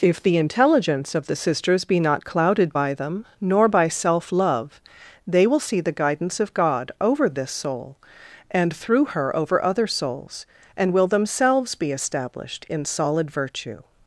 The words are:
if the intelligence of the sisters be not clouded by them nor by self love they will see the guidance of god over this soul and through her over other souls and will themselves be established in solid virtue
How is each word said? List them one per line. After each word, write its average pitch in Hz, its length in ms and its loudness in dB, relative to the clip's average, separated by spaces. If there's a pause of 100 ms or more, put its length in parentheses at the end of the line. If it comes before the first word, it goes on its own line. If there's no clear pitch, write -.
if 175 200 2
the 175 160 2
intelligence 165 760 2
of 151 140 -4
the - 80 -2
sisters 180 500 0
be 180 140 2
not 151 260 0
clouded 175 480 2
by 143 240 -2
them 156 320 -8 (140)
nor 202 280 4
by 185 200 4
self 170 420 0
love 151 500 -2 (460)
they 180 200 4
will 285 140 2
see 190 200 -2
the 165 120 -2
guidance 151 480 -2
of 208 140 -2
god 135 460 0
over 262 280 2
this 135 220 -4
soul 135 460 -8 (540)
and 175 240 0
through 262 320 2
her 139 300 -4
over - 260 0
other 202 240 0
souls - 600 -6 (300)
and 185 160 0
will 185 160 4
themselves 247 680 0
be 147 180 -4
established - 760 -6
in 151 140 -4
solid 156 460 -2
virtue 135 520 -8 (240)